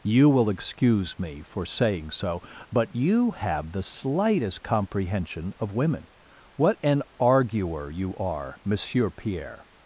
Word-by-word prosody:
You 125 Hz, +8 st, +7 dB
will 125 Hz, -6 st, +5 dB
excuse 105 Hz, -1 st, +1 dB
me 75 Hz, -5 st, -7 dB
for -, -, -7 dB
saying 95 Hz, -10 st, 0 dB
so, -, -, -3 dB, 0.3 s
but 115 Hz, 0 st, +1 dB
you 215 Hz, -, +3 dB
have 80 Hz, -, -4 dB
the 95 Hz, +1 st, -4 dB
slightest 165 Hz, -, 0 dB
comprehension 95 Hz, -4 st, -2 dB
of 105 Hz, -3 st, -4 dB
women. 140 Hz, +5 st, 0 dB, 0.5 s
What -, -, +4 dB
an 145 Hz, -1 st, +3 dB, 0.2 s
arguer 110 Hz, -, +2 dB
you 95 Hz, +3 st, -5 dB
are, 95 Hz, -4 st, -5 dB
Monsieur 105 Hz, +3 st, +1 dB
Pierre." -, -, -8 dB
105 Hz, 135 wpm, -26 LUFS, 95-130 Hz, 0.5 s, You